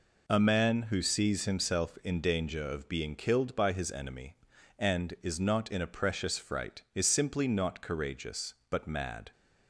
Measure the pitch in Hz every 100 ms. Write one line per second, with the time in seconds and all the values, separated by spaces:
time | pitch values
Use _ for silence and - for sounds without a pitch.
0 | _ _ - 104 107 110 113 117 113 101
1 | 85 - 104 98 - 92 - 87 82 -
2 | - 87 85 82 78 78 73 71 - 82
3 | 78 73 - 123 127 120 101 92 82 -
4 | 67 64 65 - _ - - - 101 87
5 | 87 - 92 80 98 110 110 98 82 -
6 | 98 - 92 - - 69 58 - _ 95
7 | 92 - 143 139 135 101 90 - - 82
8 | 71 67 - - - - _ 87 - 73
9 | 64 57 52 _ _ _